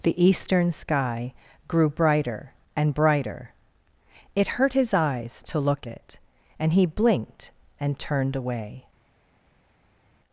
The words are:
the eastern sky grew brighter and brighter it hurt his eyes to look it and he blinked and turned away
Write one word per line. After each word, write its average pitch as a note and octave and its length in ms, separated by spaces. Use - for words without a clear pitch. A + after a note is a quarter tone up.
the F3 200
eastern F3+ 480
sky B2 640
grew D#3+ 220
brighter D3+ 640
and D3+ 180
brighter C#3+ 580
it G3+ 120
hurt C4 260
his C4 220
eyes C#3 540
to D#3 120
look C#3+ 280
it - 320
and D#3+ 140
he F#3 120
blinked E3+ 680
and C#3+ 180
turned C3+ 380
away B2 500